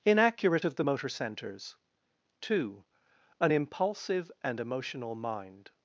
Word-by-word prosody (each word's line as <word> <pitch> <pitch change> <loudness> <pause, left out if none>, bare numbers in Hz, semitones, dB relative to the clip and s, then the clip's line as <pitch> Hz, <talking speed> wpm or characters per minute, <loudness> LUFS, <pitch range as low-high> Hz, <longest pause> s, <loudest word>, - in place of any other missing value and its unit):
"Inaccurate 210 -6 +6
of 170 -6 0
the 160 - +1
motor 140 -1 0
centers." 105 -5 -7 0.6
Two. 100 -1 -1 0.6
"An 170 -2 +5
impulsive 185 +4 0
and 120 -1 -2
emotional 120 -1 -5
mind." 105 -4 -8
135 Hz, 115 wpm, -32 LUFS, 115-175 Hz, 0.6 s, Inaccurate